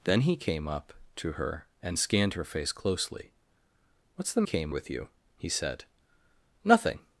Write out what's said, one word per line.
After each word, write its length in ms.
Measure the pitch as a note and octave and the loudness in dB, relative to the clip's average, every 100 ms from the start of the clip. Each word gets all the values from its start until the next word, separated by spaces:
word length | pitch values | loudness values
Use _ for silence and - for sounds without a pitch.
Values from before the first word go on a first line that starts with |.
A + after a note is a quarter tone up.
Then 180 | - G2+ | 4 4
he 140 | C#3+ | 4
came 320 | E3 - D#2 D2+ | 2 0 -2 -2
up 260 | D2+ - - - - | -4 -6 -20 -18 -8
to 160 | E2 | -6
her 320 | D#2 C#2 D#2+ - _ | -4 -6 -6 -14 _
and 140 | F#2 F2 | -6 -2
scanned 360 | - G2+ G2+ | 2 4 2
her 100 | F2+ | 0
face 280 | D#2+ - D2 | -6 -4 -4
closely. 640 | - G2 F#2 - - - _ _ _ _ _ _ _ _ | -4 -2 -2 -4 -8 -16 _ _ _ _ _ _ _ _
"What's 180 | - - | -10 -2
the 140 | A#3+ | 0
came 320 | G#3 F2 D#2 | 0 0 -2
with 200 | C#2 - | -4 -4
you?" 200 | B1+ - _ _ _ | -8 -8 _ _ _
he 120 | E2+ | -4
said. 360 | - D2+ B1 - _ _ _ _ _ _ _ | -2 -2 -6 -14 _ _ _ _ _ _ _
"Nothing. 420 | G3+ A3+ - - _ _ | 6 6 6 -4 _ _